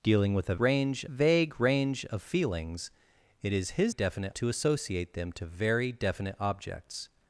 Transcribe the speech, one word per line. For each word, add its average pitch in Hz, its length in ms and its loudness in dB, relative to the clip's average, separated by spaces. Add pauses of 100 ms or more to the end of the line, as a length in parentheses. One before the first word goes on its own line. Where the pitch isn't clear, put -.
Dealing 101 300 4
with 95 160 0
a 95 120 0
range 135 440 2
vague 156 560 2
range 135 460 2
of 107 160 -6
feelings, 82 680 -2 (520)
it 101 100 0
is 95 180 0
his 214 240 0
definite 98 440 -2
to - 180 -4
associate 117 680 -2
them 87 180 -4
to - 120 -10
very 110 480 0
definite 98 460 -2
objects. 98 720 -6 (220)